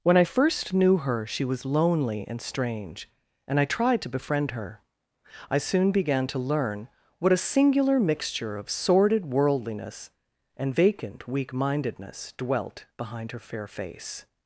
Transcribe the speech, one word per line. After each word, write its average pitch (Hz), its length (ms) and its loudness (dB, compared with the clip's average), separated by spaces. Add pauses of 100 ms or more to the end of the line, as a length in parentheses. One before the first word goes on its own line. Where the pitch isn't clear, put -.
When 175 140 6
I 180 60 8
first 269 500 0
knew 185 240 6
her 123 300 -2
she - 180 -4
was 127 180 -2
lonely 139 640 0
and 117 140 -8
strange, 113 640 -6 (400)
and 143 120 2
I 143 60 4
tried 240 360 0
to 127 80 -8
befriend 143 420 -2
her. 107 300 -8 (680)
I 143 120 0
soon 190 320 2
began 143 360 0
to 135 120 -4
learn 127 500 -2 (300)
what 185 120 4
a - 60 6
singular 277 640 4
mixture 151 580 -2
of 104 140 -8
sordid 196 560 4
worldliness 123 840 0 (460)
and 135 180 -2
vacant 165 560 0
weak 131 240 -4
mindedness 131 880 -4
dwelt 123 480 -4 (140)
behind 113 320 -8
her 120 80 -10
fair 107 280 -8
face. - 600 -10 (180)